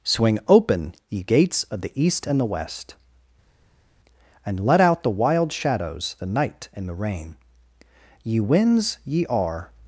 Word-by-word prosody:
Swing 110 -2 +2
open, 175 - +4
ye 100 -2 -6
gates 160 - +3
of 105 - -9
the - - -8
east 170 +5 0
and 140 -1 0
the 120 -5 -1
west, - - -8 1.5
And 100 0 -5
let 170 +7 +5
out 170 -2 +4
the - - +1
wild 155 - +1
shadows 135 -8 -4
the - - -9
night - - -4
and 95 -2 -9
the 85 - -9
rain. 85 -5 -7 0.9
Ye 115 0 -1
winds, 220 - +2
ye 165 +5 -2
are 80 - -4
120 Hz, 150 wpm, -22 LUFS, -, 1.5 s, let